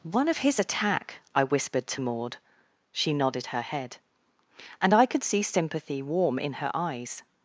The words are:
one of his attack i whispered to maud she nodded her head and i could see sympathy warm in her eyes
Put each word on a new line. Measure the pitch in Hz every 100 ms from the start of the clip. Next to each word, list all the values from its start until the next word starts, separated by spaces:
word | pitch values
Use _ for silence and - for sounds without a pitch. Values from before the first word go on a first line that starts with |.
one | 160 208 302
of | 311
his | 269 262
attack | 185 - 208 185 - - _ 139
i |
whispered | 135 139 - 135 -
to | -
maud | 123 117 120 - _ _ _ _ _
she | - -
nodded | 147 131 127 -
her | 123
head | 117 147 127 - _ _ _ _ _ - - -
and | 185
i | 214 254
could | 294
see | - 202
sympathy | 208 185 165 156 - 139
warm | 139 170 170 127
in | 143
her | 127 139
eyes | 147 175 123 120 - _ _